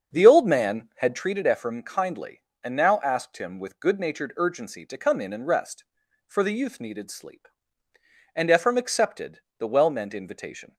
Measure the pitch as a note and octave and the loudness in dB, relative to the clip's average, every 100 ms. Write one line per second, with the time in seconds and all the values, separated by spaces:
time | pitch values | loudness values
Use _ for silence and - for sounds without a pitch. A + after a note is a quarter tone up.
0 | _ D#3 G#3 D#4+ A#3 C3+ G#2 A2+ - _ | _ 8 10 10 6 2 2 -2 -10 _
1 | B2+ B2 F#3 G3 D3+ A2 A#2+ A#2 - - | -2 -2 -6 -2 0 0 -4 -10 -8 -6
2 | F#3 B2+ - - _ _ B2 C3 F3 G#3 | -4 -6 -14 -16 _ _ -8 0 2 2
3 | C#3 B2+ - - F2+ F#2 F#2 _ E3 G3+ | 0 -4 -6 -12 -12 -10 -12 _ -2 -2
4 | E3+ C#3+ C#3 - F3 E3+ G#2+ F2 E2 - | -6 -6 -10 -4 -4 -4 -16 -16 -14 -4
5 | C#4+ B3 G2 G#2+ C3+ E3 - - _ _ | -2 -2 -4 -8 -2 -2 -4 -20 _ _
6 | _ _ _ - G3 A3 C4+ - A2+ G#2 | _ _ _ -2 -2 -2 -6 -8 -12 -12
7 | G2 - C#2+ - _ _ _ _ _ _ | -12 -16 -18 -20 _ _ _ _ _ _
8 | _ _ _ - E3 E3 A#3+ B3 B3 - | _ _ _ -4 4 4 4 0 -2 -2
9 | A3 - D2 - _ _ A2+ C3 D#3+ B2+ | -2 -2 -14 -14 _ _ 0 2 2 0
10 | G2+ G#2 F#2 G2+ E2 B1 - | -8 -10 -12 -12 -14 -14 -20